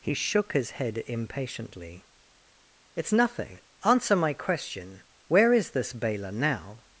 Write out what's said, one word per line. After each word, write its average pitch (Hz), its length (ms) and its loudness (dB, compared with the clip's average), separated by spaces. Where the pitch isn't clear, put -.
He 151 140 -2
shook - 380 0
his 131 280 -2
head 113 240 -4
impatiently. 110 1000 -8
"It's 165 180 -2
nothing. 208 460 0
Answer 233 320 4
my 160 180 2
question. 95 720 -6
Where 226 260 6
is 220 180 2
this - 220 -2
Bela 104 380 -2
now?" 107 500 -2